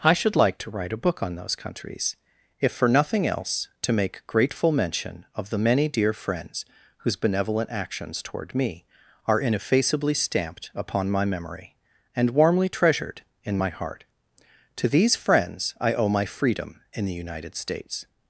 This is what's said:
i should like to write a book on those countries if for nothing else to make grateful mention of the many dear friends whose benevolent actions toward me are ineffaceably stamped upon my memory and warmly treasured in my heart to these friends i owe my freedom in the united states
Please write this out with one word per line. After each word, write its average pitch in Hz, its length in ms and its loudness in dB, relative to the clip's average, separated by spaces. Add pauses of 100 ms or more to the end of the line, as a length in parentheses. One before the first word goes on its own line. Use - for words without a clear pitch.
i 160 100 6
should 202 220 0
like 110 240 4
to - 120 -8
write 95 220 -4
a 113 100 -8
book - 180 2
on 90 140 -4
those 92 200 -6
countries - 600 -8 (440)
if 135 120 2
for - 160 2
nothing 151 380 4
else - 420 -4 (140)
to - 100 -2
make 101 360 -2
grateful 131 440 2
mention 90 640 -2
of 101 160 -6
the 110 80 -2
many 120 300 4
dear 107 260 2
friends - 520 -6 (320)
whose - 180 -2
benevolent 107 560 0
actions 92 500 -8
toward 87 320 -10
me 117 320 -2 (400)
are 110 140 2
ineffaceably 135 760 2
stamped - 600 -4
upon 98 340 -2
my 101 160 2
memory 85 520 -6 (380)
and 123 200 2
warmly 175 340 4
treasured - 540 0 (200)
in 101 140 -2
my 95 140 0
heart - 340 -8 (720)
to 120 140 0
these 190 260 4
friends 90 640 0
i 117 140 2
owe 113 160 2
my 101 160 2
freedom - 560 -2 (100)
in 104 140 -4
the 87 140 -4
united 82 360 -10
states - 500 -8 (240)